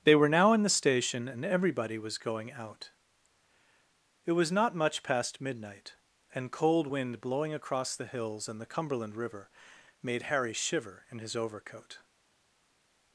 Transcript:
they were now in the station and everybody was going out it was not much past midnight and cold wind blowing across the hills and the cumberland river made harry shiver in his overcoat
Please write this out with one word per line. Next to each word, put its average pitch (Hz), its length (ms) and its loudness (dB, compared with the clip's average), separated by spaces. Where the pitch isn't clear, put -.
they 151 120 10
were 147 140 8
now 180 240 8
in 220 100 4
the 202 60 2
station 127 580 2
and 131 180 -8
everybody 127 540 0
was 107 180 -8
going 113 340 -6
out 110 400 -14
it 175 60 0
was 170 200 2
not 208 240 2
much 156 280 0
past - 380 -2
midnight 110 520 -8
and 127 180 -6
cold 160 360 2
wind 127 360 -4
blowing 143 320 -2
across 135 440 -4
the 123 100 -10
hills 110 420 -6
and 110 140 -10
the 117 40 -10
cumberland 123 500 -4
river 110 340 -8
made 120 200 -4
harry 127 300 0
shiver 107 560 -4
in 117 100 -12
his 110 160 -10
overcoat 110 640 -8